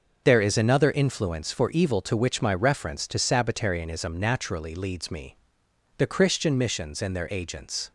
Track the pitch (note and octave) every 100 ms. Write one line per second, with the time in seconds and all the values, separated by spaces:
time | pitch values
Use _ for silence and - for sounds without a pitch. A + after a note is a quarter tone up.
0 | _ _ D3 A#2+ G2+ A#2+ A2 C#3 D3 -
1 | C#3 - F#2+ E2 D#2 - A#2+ D#3+ F3 G#2
2 | - A2+ B2 - A2+ F#2 B2 C#3+ E2+ -
3 | - A2+ - B2+ A#2 - G#2 F2 E2 D#2+
4 | E2+ E2 G#2 B2+ - E2+ D#2+ E2 F#2+ F2+
5 | - E2+ B1+ _ _ _ _ _ _ -
6 | C#3 - F#3+ - E3 C3 A#2+ - D#2 C#2+
7 | G2+ F2+ E2 G2 E2+ D#2 A#1 - -